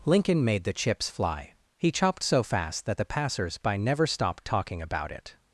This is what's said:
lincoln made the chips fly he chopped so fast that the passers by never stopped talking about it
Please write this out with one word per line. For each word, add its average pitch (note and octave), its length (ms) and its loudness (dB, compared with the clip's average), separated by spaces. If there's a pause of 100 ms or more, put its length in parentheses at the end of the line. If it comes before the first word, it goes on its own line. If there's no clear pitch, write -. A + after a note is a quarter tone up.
lincoln F3 400 4
made G#2+ 200 2
the F#2+ 100 -2
chips - 380 -2
fly D#2 400 -4 (260)
he E3+ 140 2
chopped - 320 0
so C#3 180 4
fast E2+ 460 -2
that G#2+ 100 -2
the G#2 80 -2
passers C3 540 -4
by G#2 180 0
never C#3 300 2
stopped - 400 -4
talking G#2 360 -2
about D2+ 300 -6
it - 220 -14 (200)